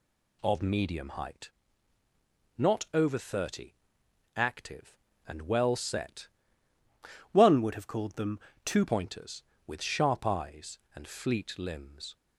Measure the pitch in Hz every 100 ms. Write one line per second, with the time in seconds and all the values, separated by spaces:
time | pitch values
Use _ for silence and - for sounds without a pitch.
0 | _ _ _ _ 101 101 95 104 98 82
1 | 69 - 73 - - _ _ _ _ _
2 | _ _ _ _ _ - 156 214 - 160
3 | 156 131 - 104 82 - 60 _ _ _
4 | _ _ _ - 120 - - 69 - _
5 | _ _ - 78 78 117 123 123 - 90
6 | 62 - - _ _ _ _ _ _ _
7 | - - - 185 220 139 110 104 - 113
8 | 107 - 104 104 - _ - 208 202 104
9 | 95 - - - _ _ - 78 - -
10 | 147 120 110 92 76 76 - - _ -
11 | 73 - 131 113 - - 90 76 67 71
12 | - - _